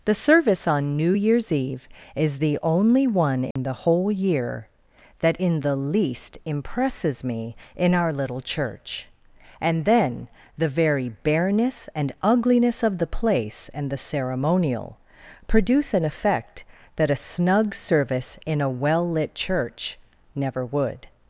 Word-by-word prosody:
The 215 - +3
service 295 - +5
on 145 -2 +1
New 165 +5 +2
Year's 220 0 +2
Eve 135 -2 -3 0.3
is 150 -1 0
the 150 -1 0
only 220 +11 +4
one 155 - +1
in 130 0 -5
the 130 -1 -6
whole 175 +5 +2
year 160 - -2 0.5
that 165 0 +2
in 170 -5 0
the 140 -1 0
least 140 - -2
impresses 155 - -3
me 115 -2 -6 0.2
in 180 0 +3
our 170 -2 +2
little 130 -3 -5
church, - - -5 0.5
and 165 -1 -1
then 205 - +2 0.3
the 160 0 +1
very 145 -3 +1
bareness 190 - 0
and 140 -3 -2
ugliness 240 +2 +3
of 205 -5 +1
the 170 - 0
place 170 - -1
and 140 -1 -5
the 140 - -4
ceremonial 135 - -1 0.5
produce 245 +5 +3
an 185 -4 +2
effect 155 - -2 0.3
that 155 -2 +1
a 145 - +3
snug 190 - +3
service 135 -7 0
in 155 -2 -1
a 140 - +1
well 150 +7 0
lit 160 -2 -2
church 180 -10 -3 0.4
never 130 -2 -3
would. 135 -1 -4
155 Hz, 145 wpm, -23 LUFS, 135-195 Hz, 0.5 s, service